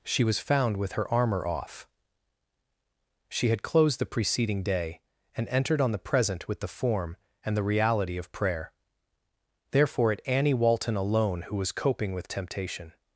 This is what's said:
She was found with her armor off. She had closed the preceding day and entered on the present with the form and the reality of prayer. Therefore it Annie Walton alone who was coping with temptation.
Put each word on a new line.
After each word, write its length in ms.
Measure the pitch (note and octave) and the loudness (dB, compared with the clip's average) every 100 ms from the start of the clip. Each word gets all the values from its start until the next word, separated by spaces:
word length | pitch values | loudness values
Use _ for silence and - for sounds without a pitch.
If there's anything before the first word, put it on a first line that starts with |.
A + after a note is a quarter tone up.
She 200 | - - | -4 0
was 160 | A2+ G#2+ | 2 0
found 380 | - C#3+ B2 G2 | 0 2 2 0
with 160 | G2 | -2
her 180 | - - | -2 0
armor 340 | A#2+ A#2+ G2 | 0 2 0
off. 420 | F2 D#2+ - - - _ _ _ _ _ _ _ _ _ _ _ _ _ _ | -2 -4 -6 -16 -20 _ _ _ _ _ _ _ _ _ _ _ _ _ _
She 200 | - A#2 | -2 0
had 140 | A2 | 0
closed 360 | - D#3+ D#3 - | 2 4 4 2
the 60 | |
preceding 580 | A#2 - G#2+ - A2 G2 | -2 -2 -2 0 0 0
day 380 | F#2+ F#2 E2 D#2+ _ _ _ | 0 -2 -2 -8 _ _ _
and 120 | - A#2 | -6 -2
entered 300 | C3 C3 D#3 | -2 0 2
on 120 | B2+ | 2
the 60 | A2 | 0
present 520 | - C3+ G2 F2+ - | 0 0 2 -2 -6
with 140 | G#2+ | -6
the 60 | F2+ | -6
form 500 | - B2+ G#2 E2+ E2+ _ _ | -2 -2 0 -2 -8 _ _
and 120 | - G#2 | -2 0
the 60 | |
reality 540 | G2+ G#2+ A2 A2+ F2+ F2+ | 2 2 2 2 0 -4
of 160 | - | -8
prayer. 400 | - G2 E2 D#2+ _ _ _ _ _ _ _ _ _ _ | -2 -2 -2 -8 _ _ _ _ _ _ _ _ _ _
Therefore 420 | C3+ D3 - A2+ | 2 2 4 2
it 80 | G#2 - | 2 0
Annie 280 | C3 D3 | 0 2
Walton 420 | B2+ A#2 A#2 - G#2+ | 4 4 4 0 0
alone 460 | G2 A2 G#2+ F2 | 2 2 2 0
who 140 | - G2+ | -4 -2
was 160 | F#2+ | -2
coping 400 | - C#3 B2 G2+ | 0 -2 0 -2
with 160 | F#2 - | -4 -6
temptation. 640 | - F#2 - F#2+ - E2 _ _ | -8 -6 -6 -6 -8 -14 _ _